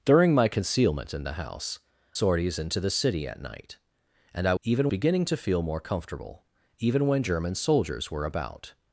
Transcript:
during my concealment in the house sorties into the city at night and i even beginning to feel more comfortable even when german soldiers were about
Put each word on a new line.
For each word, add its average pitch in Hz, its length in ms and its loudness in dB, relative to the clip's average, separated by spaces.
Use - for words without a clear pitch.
during 165 300 6
my 123 140 6
concealment 95 640 0
in 76 100 -6
the 69 100 -6
house - 440 -8
sorties 87 460 0
into 82 220 -4
the 95 120 -2
city 87 360 -2
at 53 140 -12
night - 360 -14
and 92 160 0
i 92 160 4
even 123 280 2
beginning 151 380 2
to 165 120 -2
feel 90 240 0
more 80 200 -4
comfortable 71 640 -8
even 127 280 2
when 139 140 2
german 87 320 0
soldiers 101 580 0
were 76 140 -4
about 71 480 -8